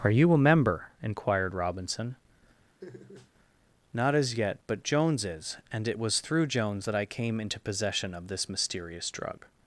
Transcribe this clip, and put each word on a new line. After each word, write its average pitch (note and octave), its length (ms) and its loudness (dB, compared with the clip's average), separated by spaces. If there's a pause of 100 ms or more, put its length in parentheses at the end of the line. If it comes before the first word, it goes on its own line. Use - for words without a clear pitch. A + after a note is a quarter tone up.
"Are G#2 80 6
you D#3 220 8
a D#3+ 40 8
member?" C#3 520 6 (140)
inquired G2 500 0
Robinson. F#2 600 -4 (1800)
"Not C3 220 2
as C3 200 2
yet, G#2 240 0 (100)
but G#2+ 160 -2
Jones D3+ 400 2
is, D#2+ 320 -8 (160)
and A2 160 -2
it A2 100 -2
was A2 240 0
through D#3+ 280 0
Jones G#2 380 -2
that G#2+ 120 -2
I G#2 100 0
came A2+ 340 -4
into G#2+ 200 -6
possession G2+ 520 -4
of F2 140 -12
this F#2+ 220 -6
mysterious E2+ 600 -6
drug. - 380 -8 (220)